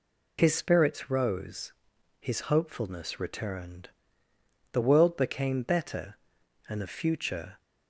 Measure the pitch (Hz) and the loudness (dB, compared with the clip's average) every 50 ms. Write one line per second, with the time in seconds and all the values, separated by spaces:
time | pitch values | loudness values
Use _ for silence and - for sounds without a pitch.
0 | _ _ _ _ _ _ _ - 170 160 - - - - 175 175 156 143 - - | _ _ _ _ _ _ _ 4 4 4 4 0 2 4 4 6 6 4 2 -4
1 | - - 131 131 131 117 95 90 87 90 - - - - _ _ _ _ _ _ | -6 -4 -2 0 0 0 -2 -2 -6 -10 -12 -12 -14 -16 _ _ _ _ _ _
2 | _ _ _ _ - - 117 - - - 151 156 165 - - - 113 92 92 87 | _ _ _ _ -6 -4 -4 -4 0 2 2 2 2 0 -6 -6 -6 -4 -4 -8
3 | 82 - - - 95 87 - - 113 104 95 92 87 87 90 90 90 - _ _ | -8 -8 -6 -6 -6 -6 -4 -6 -6 -4 -4 -6 -8 -10 -12 -14 -16 -18 _ _
4 | _ _ _ _ _ _ _ _ _ _ _ _ _ _ - 127 113 127 143 151 | _ _ _ _ _ _ _ _ _ _ _ _ _ _ -2 0 4 6 6 8
5 | 170 170 170 - 139 - - - 139 135 131 131 120 - 175 170 151 - - 90 | 6 6 4 0 -2 -2 -2 -4 -2 -2 -2 -2 0 0 0 -2 0 -4 -8 -8
6 | 85 95 - _ _ _ _ _ _ _ _ _ _ - 110 104 101 - - - | -8 -10 -16 _ _ _ _ _ _ _ _ _ _ -6 -6 -6 -6 -6 -8 -4
7 | - 160 165 - - - 98 85 85 92 95 _ _ _ _ _ _ | -2 -2 -2 -2 -4 -6 -6 -6 -8 -10 -16 _ _ _ _ _ _